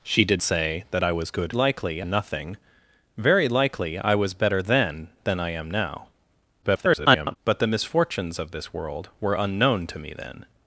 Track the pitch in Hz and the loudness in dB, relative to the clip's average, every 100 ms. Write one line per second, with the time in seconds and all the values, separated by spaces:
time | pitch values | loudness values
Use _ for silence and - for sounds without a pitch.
0 | - - 98 95 - 85 80 82 - 90 | 2 2 4 2 2 0 0 -4 -4 -2
1 | 87 85 82 - 85 117 135 - 90 80 | 0 0 -4 -4 -4 0 0 0 -6 -6
2 | 90 101 - 76 76 95 _ _ _ _ | -2 -2 -2 -8 -8 -14 _ _ _ _
3 | _ - 110 190 139 123 135 - 85 85 | _ -2 2 4 4 2 0 -2 -4 -2
4 | 107 104 98 92 104 95 92 131 98 76 | 2 2 2 0 0 2 2 2 2 -4
5 | 80 _ 101 92 85 82 80 104 87 - | -12 _ -2 -2 -2 -4 -4 -4 -4 -8
6 | - _ _ _ _ _ - 98 190 165 | -14 _ _ _ _ _ 0 2 4 4
7 | - 113 76 - - 107 113 110 - 160 | 6 4 2 -2 -2 2 2 0 0 0
8 | 165 - 87 85 80 78 - 82 78 73 | 0 -2 -4 -4 -6 -8 -8 -8 -6 -8
9 | - _ 101 98 101 98 131 107 82 80 | -10 _ -2 0 0 2 2 2 -4 -8
10 | 76 76 60 - - _ | -10 -12 -12 -14 -20 _